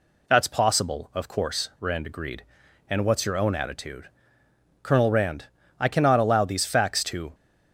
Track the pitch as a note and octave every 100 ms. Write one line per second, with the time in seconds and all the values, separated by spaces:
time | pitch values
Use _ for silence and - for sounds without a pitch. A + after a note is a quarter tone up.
0 | _ _ _ B2 - - A2 - F2+ D2
1 | - F#2 - - D#2+ - - _ F2+ E2+
2 | D#2 E2 D2+ A#1+ - _ _ _ _ G2+
3 | G2+ A2 G#2 F#2 G#2+ E2+ C2 D2 D#2 B1+
4 | - _ _ _ _ _ _ _ - C3+
5 | A#2 A2 F#2+ D2+ - _ _ _ B2+ -
6 | C#3+ B2 A2 A2+ G2 F#2+ - B2 G2+ -
7 | - F2+ D#2 - _ _ _